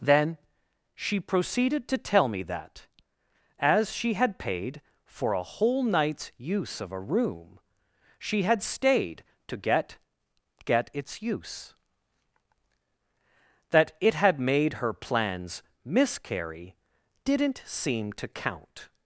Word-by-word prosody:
Then, 150 +3 +5 0.6
she 205 -2 -1
proceeded 245 - 0
to 265 - +2
tell 200 - +4
me 100 -5 -4
that, 85 - -9 0.7
as 205 +9 +4
she 230 +2 -1
had 225 -2 +1
paid 125 +12 -5 0.2
for - - -2
a 90 - -1
whole 240 - +1
night's 155 - +1
use 180 +9 -4
of 95 - -7
a 95 - -6
room, 95 - -2 0.6
she 210 -2 -1
had 220 +2 +3
stayed 265 - +1 0.2
to - - -7
get - - 0 0.7
get 115 +1 +2
its 145 +6 -8
use. 220 -2 -6 2.0
That 160 -1 +6
it 220 - +6
had 195 -8 +5
made 140 +4 +3
her 120 -3 -2
plans 95 - -3 0.2
miscarry 85 +2 -1 0.5
didn't 280 -1 +1
seem 110 -7 -2
to - - -8
count. - - -8
155 Hz, 120 wpm, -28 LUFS, -, 2.0 s, That